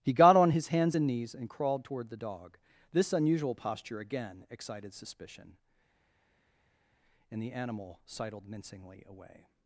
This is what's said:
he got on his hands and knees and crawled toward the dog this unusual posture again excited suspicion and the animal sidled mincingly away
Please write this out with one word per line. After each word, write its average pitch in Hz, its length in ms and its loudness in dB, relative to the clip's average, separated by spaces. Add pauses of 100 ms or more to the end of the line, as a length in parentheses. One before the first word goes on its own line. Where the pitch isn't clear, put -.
he 135 100 0
got 170 220 10
on 175 160 8
his 160 180 0
hands 165 280 2
and 151 140 2
knees 120 260 -4
and 120 160 -10
crawled 135 340 -4
toward 123 260 -10
the 117 80 -12
dog 95 420 -12 (340)
this 185 200 0
unusual 156 440 0
posture 110 440 -8
again 101 500 -10
excited 104 440 -14
suspicion - 640 -18 (1700)
and 110 100 -8
the 120 120 -8
animal 110 520 -10
sidled 104 420 -10
mincingly 98 600 -16
away 90 400 -20 (180)